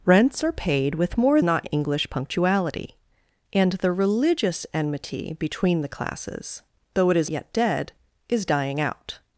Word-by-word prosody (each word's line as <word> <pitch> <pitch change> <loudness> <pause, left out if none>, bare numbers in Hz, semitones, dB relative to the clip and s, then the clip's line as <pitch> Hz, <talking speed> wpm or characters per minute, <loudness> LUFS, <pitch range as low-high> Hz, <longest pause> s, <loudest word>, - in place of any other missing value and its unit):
Rents 220 +11 +6
are 320 - +2
paid 145 - 0
with 175 +5 -1
more 275 +6 +5
not 165 -1 +1
English 150 0 -1
punctuality. 175 +4 -1 0.6
And 190 -2 +3
the 185 -1 0
religious 205 - +1
enmity 150 -1 -4
between 170 +1 0
the 140 - -5
classes, - - -8 0.3
though 185 -1 +4
it 180 - +3
is 160 -2 +2
yet 155 -2 -6
dead, 235 0 0 0.3
is 235 -4 0
dying 145 -2 0
out. 150 - -5
175 Hz, 145 wpm, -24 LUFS, 150-195 Hz, 0.6 s, Rents